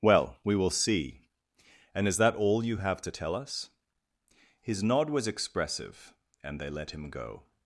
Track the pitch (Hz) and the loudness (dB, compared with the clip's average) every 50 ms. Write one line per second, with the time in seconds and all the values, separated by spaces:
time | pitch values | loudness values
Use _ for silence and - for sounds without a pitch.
0 | - 107 101 85 65 - - _ _ 104 104 98 92 90 - - - 113 107 90 | 8 8 8 8 6 2 -8 _ _ 2 2 4 4 2 2 0 0 2 0 0
1 | 73 64 58 - _ _ _ _ _ _ _ _ _ - - _ _ _ _ 98 | 0 -4 -10 -18 _ _ _ _ _ _ _ _ _ -20 -20 _ _ _ _ 0
2 | 101 101 92 101 110 117 113 104 107 101 104 113 117 117 113 98 98 95 92 - | 0 0 4 4 4 4 4 4 2 2 2 2 0 -2 -4 -2 -2 -2 -2 -2
3 | - 87 - - 82 80 87 120 139 - - - - - _ _ _ _ _ _ | -6 -10 -8 -6 -6 -4 -4 -6 -6 -8 -10 -12 -12 -14 _ _ _ _ _ _
4 | _ _ _ _ _ _ _ _ _ _ _ _ _ 117 110 95 101 110 123 143 | _ _ _ _ _ _ _ _ _ _ _ _ _ -4 -2 0 2 2 2 2
5 | 156 151 147 139 113 110 - - - - _ 92 80 76 - - - 50 - - | 2 2 0 -2 -2 -2 -4 -6 -8 -6 _ -4 -4 -4 -4 -8 -10 -12 -16 -20
6 | - - _ _ _ _ _ _ - 71 73 71 71 73 73 76 76 - - 78 | -20 -20 _ _ _ _ _ _ -12 -10 -8 -8 -8 -8 -8 -8 -8 -10 -10 -12
7 | 73 71 65 65 58 55 52 - _ _ _ _ _ | -12 -10 -10 -10 -10 -10 -12 -16 _ _ _ _ _